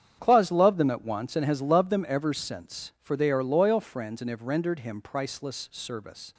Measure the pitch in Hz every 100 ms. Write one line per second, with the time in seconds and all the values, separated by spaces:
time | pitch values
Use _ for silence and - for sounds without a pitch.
0 | _ _ - 240 185 175 196 185 139 123
1 | 113 104 127 165 143 139 139 165 185 202
2 | 170 139 151 139 - 95 - - - _
3 | _ 139 147 135 131 156 202 226 - 127
4 | 107 113 120 113 120 156 170 165 113 104
5 | - 139 135 - 143 - - - - 117
6 | 101 - -